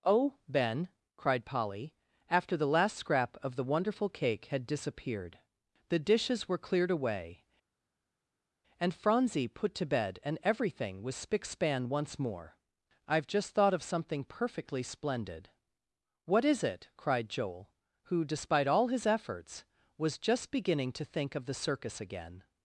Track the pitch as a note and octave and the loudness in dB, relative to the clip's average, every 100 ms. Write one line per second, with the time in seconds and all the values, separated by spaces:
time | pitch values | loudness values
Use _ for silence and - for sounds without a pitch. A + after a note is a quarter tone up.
0 | - G#3+ C#4 - - C#3 A#2+ A#2 F3+ _ | 6 6 4 -2 -2 2 2 0 -4 _
1 | _ - C#3+ B2+ - C3+ G#2+ G2+ D3+ _ | _ -4 0 0 0 -2 -2 -4 -12 _
2 | _ _ _ A#3+ - E3+ C#3+ D#3+ G#3 - | _ _ _ 0 2 0 4 4 4 0
3 | - C#3+ A#2+ - C3+ B2 B2+ D3+ F#3+ - | 0 2 2 -4 -6 -4 0 0 0 -2
4 | G3+ - C3 G#2+ - C#3 A#2+ D3+ - - | -4 0 0 0 -4 -6 -2 -4 -4 -6
5 | - G#2+ F2 - _ _ _ _ _ E3+ | -6 -4 -6 -14 _ _ _ _ _ -2
6 | C#3+ A3+ - A#3+ - F3 - F3+ F3 E3+ | 4 2 2 -4 -2 -6 0 0 2 0
7 | B2+ G2+ E2+ F2 _ _ _ _ _ _ | 0 -2 -6 -16 _ _ _ _ _ _
8 | _ _ _ _ _ _ _ _ F3+ - | _ _ _ _ _ _ _ _ -2 0
9 | G#3+ A#3 B3+ D3+ A#2+ - G#3 - D#3 C3+ | 2 4 2 0 -2 -2 -4 -2 0 2
10 | G2+ F#2 C#3+ D#3+ F#3+ A3 F3+ - G#2+ F#2+ | 0 -4 -6 -2 0 0 -2 -2 -6 -4
11 | A#2 - - G#3 - - D#3+ C3 B2 C#3+ | -8 -8 -4 -4 -4 -2 0 0 0 -2
12 | D3 - B2+ F2+ E2 _ _ _ _ _ | -4 -4 -4 -4 -12 _ _ _ _ _
13 | - D#3+ C#3+ G3+ G3 - G3+ F3+ - E3+ | -2 -2 2 -2 0 4 4 2 -2 -4
14 | D#3+ D3 C3+ - A#3+ - - C3 B2 - | -2 -6 -6 -6 -4 -4 -6 -6 -6 -6
15 | D3 B2+ F#2+ E2 F#2+ _ _ _ _ _ | -4 -2 -4 -10 -14 _ _ _ _ _
16 | _ _ - G3+ C#4+ C#4 C3 F#2 - - | _ _ 2 4 4 2 0 -2 -14 -6
17 | - B2 A2 - G#2 F2+ G2 _ _ _ | 0 0 0 -4 -4 -6 -16 _ _ _
18 | - F3 D3+ D3+ - D3+ C#3 E3 A#3+ B3 | -2 -2 0 -4 2 2 4 4 4 2
19 | G#3+ A3 - F2+ - - _ _ _ - | 2 0 -2 -10 -10 -18 _ _ _ -2
20 | D#3 - - B3 - C4+ F#3 D3+ B2+ - | -2 0 0 0 0 -2 2 2 0 -4
21 | D3+ E3+ C#3 D3 B2 C3 - C#3 A2+ - | -6 -4 -2 -4 -6 -4 -2 -2 -6 -8
22 | G2 F#2+ E2+ F#2 _ _ | -10 -10 -10 -16 _ _